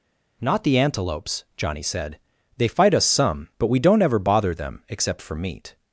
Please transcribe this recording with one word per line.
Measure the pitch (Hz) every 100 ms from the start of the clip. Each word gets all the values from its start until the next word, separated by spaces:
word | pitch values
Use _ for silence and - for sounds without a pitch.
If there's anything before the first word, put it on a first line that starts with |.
| _ _ _ _
"Not | 123 214
the | 151 127
antelopes!" | 143 - 90 76 - - _ -
Johnny | 82 76
said. | - 90 76 76 _ _ _ -
"They | 117
fight | - 196
us | 143
some, | - - 127 71 - _
but | 113
we | 127
don't | 156 220
ever | 170 113
bother | 95 107 101
them | 80 71 52 _
except | - - 90
for | -
meat." | 78 92 65 - _ _